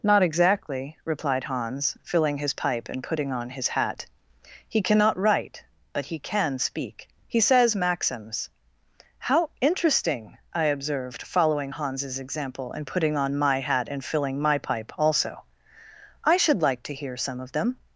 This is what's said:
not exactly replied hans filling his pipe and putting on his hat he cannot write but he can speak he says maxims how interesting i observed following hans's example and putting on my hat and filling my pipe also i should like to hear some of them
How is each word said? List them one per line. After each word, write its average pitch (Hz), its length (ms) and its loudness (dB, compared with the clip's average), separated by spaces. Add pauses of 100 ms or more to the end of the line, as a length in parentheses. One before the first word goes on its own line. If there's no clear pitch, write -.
not 208 200 6
exactly 160 800 0
replied 143 380 0
hans 127 580 -4
filling 151 380 0
his 147 160 -2
pipe 123 340 -2
and 127 140 -6
putting 147 280 -2
on 123 200 -4
his - 160 -6
hat - 400 -2 (600)
he 220 140 0
cannot 208 340 4
write 185 480 0 (280)
but 143 140 -4
he 160 140 -6
can 156 400 0
speak - 500 -6 (180)
he 233 140 2
says 247 340 4
maxims 131 760 -2 (680)
how 311 320 0 (100)
interesting 170 760 0 (160)
i 160 140 2
observed 139 560 -2
following 147 500 2
hans's 135 480 -4
example 131 540 -6
and 151 120 -6
putting 151 320 0
on 139 220 0
my 139 220 4
hat 131 280 0
and 139 160 -6
filling 139 340 -2
my 147 200 2
pipe 117 400 -4
also - 460 0 (800)
i 330 140 6
should 269 240 2
like 135 220 2
to 147 120 -8
hear 131 220 -6
some 127 240 -6
of 127 120 -10
them 214 260 0 (160)